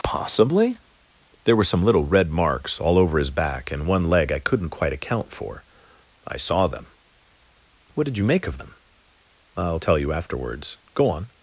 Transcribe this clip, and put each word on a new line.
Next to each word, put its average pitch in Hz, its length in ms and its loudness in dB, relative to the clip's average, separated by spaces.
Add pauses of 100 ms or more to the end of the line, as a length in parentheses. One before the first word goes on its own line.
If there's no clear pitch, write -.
"Possibly." 185 720 2 (640)
"There 113 120 4
were 107 80 4
some 90 200 2
little 87 220 4
red 87 260 2
marks 78 480 -2
all 85 180 2
over 85 220 4
his 69 120 -2
back 71 400 -4
and 73 160 -4
one 90 220 0
leg 82 220 2
I 71 80 -2
couldn't 90 300 -2
quite 73 240 -4
account - 380 -6
for." - 320 -12 (640)
"I 65 100 -8
saw 90 300 2
them." - 200 -8 (1040)
"What 151 120 -2
did 131 120 -4
you 101 60 0
make 160 240 0
of 69 100 -8
them?" - 200 -16 (840)
"I'll 85 240 -2
tell 80 200 2
you 71 140 -2
afterwards. 65 640 -8 (160)
Go 139 160 2
on." 85 200 -4 (140)